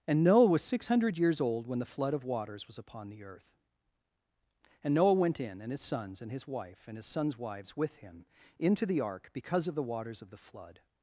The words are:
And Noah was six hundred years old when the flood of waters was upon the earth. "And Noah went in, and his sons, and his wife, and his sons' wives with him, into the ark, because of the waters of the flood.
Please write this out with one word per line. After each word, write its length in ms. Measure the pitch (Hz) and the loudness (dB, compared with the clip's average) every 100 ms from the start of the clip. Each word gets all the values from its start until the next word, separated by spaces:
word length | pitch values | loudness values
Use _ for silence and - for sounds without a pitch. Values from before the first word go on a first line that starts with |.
| - | 2
And 160 | 151 | 6
Noah 220 | 165 220 | 8 10
was 180 | 226 160 | 8 6
six 260 | - 247 - | 2 -4 2
hundred 320 | 240 226 165 | 2 2 2
years 220 | 170 151 | 2 4
old 260 | 127 117 117 | 0 0 -2
when 120 | 123 | -4
the 60 | |
flood 280 | 120 - 139 | -4 -2 -2
of 120 | 147 | -2
waters 420 | 127 120 107 104 - | -2 -4 -6 -12 -14
was 120 | 117 | -16
upon 300 | - 113 101 | -16 -14 -14
the 160 | 104 | -14
earth. 260 | 98 90 _ _ _ _ _ _ _ _ _ _ _ _ _ _ | -16 -18 _ _ _ _ _ _ _ _ _ _ _ _ _ _
"And 120 | 151 | 0
Noah 200 | 147 196 | 4 6
went 260 | 190 170 156 | 4 2 0
in, 200 | 120 95 | -6 -8
and 120 | 110 | -8
his 80 | 139 | -8
sons, 400 | - 127 98 95 | -6 -6 -6 -10
and 100 | 110 | -10
his 160 | 131 143 | -10 -8
wife, 380 | 127 90 92 - | -10 -10 -16 -16
and 100 | 110 | -14
his 100 | - | -8
sons' 300 | 160 151 117 | -2 -2 -4
wives 400 | 117 101 98 - | -8 -10 -10 -4
with 200 | 151 - | -4 -4
him, 280 | 95 85 - _ - _ | -20 -20 -20 _ -20 _
into 280 | 165 202 208 | 2 2 0
the 140 | 170 | 0
ark, 300 | 107 95 - | -2 -6 -12
because 340 | - - 180 170 | -14 -2 -2 0
of 80 | |
the 80 | 151 | -4
waters 400 | 123 117 113 110 | -4 -6 -8 -12
of 80 | 98 | -16
the 60 | 104 | -20
flood. 440 | - 110 85 87 _ _ | -20 -18 -18 -20 _ _